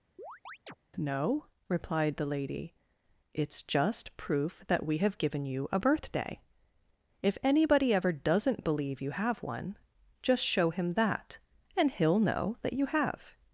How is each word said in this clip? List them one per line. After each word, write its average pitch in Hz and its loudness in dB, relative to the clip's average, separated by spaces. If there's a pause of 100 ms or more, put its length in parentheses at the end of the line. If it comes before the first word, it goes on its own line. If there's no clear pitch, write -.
(960)
"No," 151 -4 (220)
replied 160 -2
the 151 -2
Lady, 143 -6 (600)
"it's - -4
just - -2
proof 147 -2
that - 0
we 156 -2
have 196 0
given 143 -2
you 135 -4
a 185 0
birthday. - -2 (800)
If 196 0
anybody 277 4
ever 185 2
doesn't 185 2
believe 143 -2
you 139 -4
have 214 -4
one, 143 -8 (460)
just 254 2
show 170 2
him 175 -2
that, - -2 (380)
and 302 4
he'll 165 4
know 208 2
that - -2
you 269 2
have." - -2 (180)